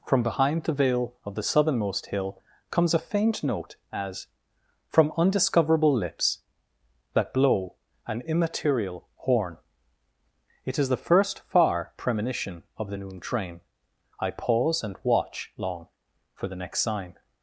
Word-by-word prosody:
From 130 Hz, -3 st, +3 dB
behind 140 Hz, +7 st, +1 dB
the 160 Hz, -, 0 dB
veil 125 Hz, -4 st, +1 dB
of 100 Hz, -1 st, -7 dB
the 105 Hz, -, -3 dB
southernmost 120 Hz, -9 st, +2 dB
hill 95 Hz, -1 st, -4 dB, 0.3 s
comes 170 Hz, -1 st, +3 dB
a 165 Hz, -, +1 dB
faint 215 Hz, -1 st, +1 dB
note 140 Hz, -, -3 dB, 0.2 s
as 95 Hz, -1 st, -5 dB, 0.6 s
From 155 Hz, -1 st, +5 dB
undiscoverable 165 Hz, -4 st, +4 dB
lips 90 Hz, -10 st, +1 dB, 0.7 s
that -, -, +1 dB
blow 125 Hz, -9 st, +2 dB, 0.3 s
An 110 Hz, +2 st, -3 dB
immaterial 145 Hz, -, -1 dB
horn. 105 Hz, -10 st, 0 dB, 1.1 s
It 130 Hz, +2 st, -3 dB
is 140 Hz, -2 st, +2 dB
the 130 Hz, -, +2 dB
first 195 Hz, +4 st, +3 dB
far 155 Hz, -, +2 dB
premonition 110 Hz, -7 st, -3 dB
of 110 Hz, -2 st, -5 dB
the 100 Hz, -, -5 dB
noon 95 Hz, -1 st, -9 dB
train; 90 Hz, -5 st, -4 dB, 0.6 s
I -, -, 0 dB
pause 125 Hz, +5 st, +1 dB
and 100 Hz, -3 st, -6 dB
watch -, -, 0 dB
long 90 Hz, -3 st, -5 dB, 0.4 s
for -, -, -5 dB
the 95 Hz, -1 st, -8 dB
next 90 Hz, 0 st, -5 dB
sign. 100 Hz, -6 st, -1 dB
120 Hz, 140 wpm, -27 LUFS, 95-155 Hz, 1.1 s, From